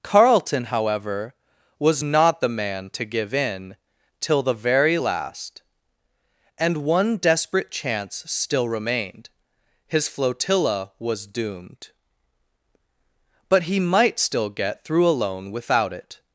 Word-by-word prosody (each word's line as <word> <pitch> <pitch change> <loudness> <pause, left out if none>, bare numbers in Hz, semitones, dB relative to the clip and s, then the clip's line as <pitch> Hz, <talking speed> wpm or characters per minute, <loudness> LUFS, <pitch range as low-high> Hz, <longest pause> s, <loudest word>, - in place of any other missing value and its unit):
Carleton, 205 - +5
however, 105 0 -3 0.4
was 150 -1 +3
not 160 +3 +3
the - - +2
man 100 -4 -5
to 120 - -5
give 110 0 -4
in 95 -9 -3 0.4
till 145 -3 +1
the 130 -1 0
very 135 +8 +3
last; - - -5 1.0
and 165 0 0
one 180 +10 +1
desperate 170 +1 +2
chance 110 - -4
still 120 -2 0
remained. 115 -3 -4 0.6
His 155 -1 +2
flotilla 130 - -1
was 115 -3 -5
doomed. 100 -4 -9 1.6
But 190 -2 +4
he 190 +4 -1
might 195 +6 +3
still 110 - +2
get 100 - -5
through 170 +2 +3
alone 100 - -2
without 120 +1 0
it. - - -14
125 Hz, 115 wpm, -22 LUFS, 105-165 Hz, 1.6 s, Carleton